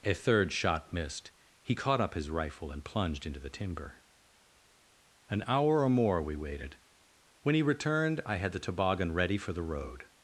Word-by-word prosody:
A - - +2
third - - +4
shot - - 0
missed. 85 -5 -5 0.3
He 125 - -1
caught 135 +2 +2
up 110 - 0
his 75 -3 -5
rifle 80 -1 -5
and 75 0 -10
plunged 80 -7 -3
into - - -8
the 70 0 -11
timber. 85 0 -9 1.3
An 105 +1 -2
hour 145 +4 +5
or 130 - +4
more 110 -9 +4
we 75 0 -5
waited. 70 -1 -9 0.7
When 145 - +3
he 155 - +6
returned 155 +2 +2
I 105 - -1
had 100 -1 -2
the - - -5
toboggan 95 -2 0
ready 90 +3 +2
for 100 -1 -5
the 85 0 -5
road. 80 -4 -7
95 Hz, 180 wpm, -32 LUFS, 80-125 Hz, 1.3 s, he